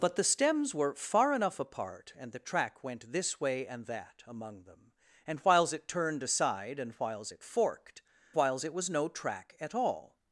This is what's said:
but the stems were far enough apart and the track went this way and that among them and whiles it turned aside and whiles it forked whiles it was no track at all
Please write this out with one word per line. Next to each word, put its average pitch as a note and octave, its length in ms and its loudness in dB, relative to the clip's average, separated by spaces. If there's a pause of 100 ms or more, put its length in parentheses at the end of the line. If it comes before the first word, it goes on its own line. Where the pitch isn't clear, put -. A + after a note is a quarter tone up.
but F3 140 2
the G3 80 2
stems D4 500 2
were C#3+ 220 2
far B3+ 360 4
enough A2 280 0
apart F#2+ 580 -6
and A#2+ 140 -12
the A#2+ 80 -10
track - 440 -2
went A#2+ 280 -10
this F3 280 -2
way C3 280 -2
and A#2+ 180 -10
that A2 400 -8
among A2 380 -12
them - 300 -20 (340)
and D#3 140 -6
whiles E3+ 320 8
it D3+ 140 -8
turned D#3 360 -2
aside B2 560 0
and A#2 140 -6
whiles A2 380 -6
it - 140 -16
forked - 580 -2 (340)
whiles C3+ 300 2
it D#3 100 -6
was F3+ 160 -4
no D#3 180 2
track G#2+ 520 -6
at D#3 160 -8
all E3+ 420 -2 (140)